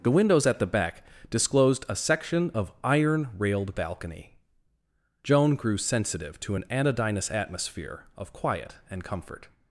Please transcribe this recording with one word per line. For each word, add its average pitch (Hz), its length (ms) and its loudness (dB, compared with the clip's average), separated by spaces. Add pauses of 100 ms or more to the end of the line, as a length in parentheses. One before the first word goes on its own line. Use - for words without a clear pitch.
The 120 80 4
windows 170 360 6
at 120 100 2
the 104 80 2
back 90 380 -2 (260)
disclosed 131 580 4
a 107 80 -4
section 170 580 0
of 101 180 -4 (120)
iron 151 540 2
railed 101 380 0
balcony. 85 640 -8 (880)
Joan 143 320 4
grew 107 200 0
sensitive 87 640 -4
to 101 140 -4
an 95 160 -2
anodynous 117 640 0
atmosphere - 760 -6 (100)
of - 160 -14
quiet - 440 -6 (140)
and 92 120 -8
comfort.... - 460 -10 (220)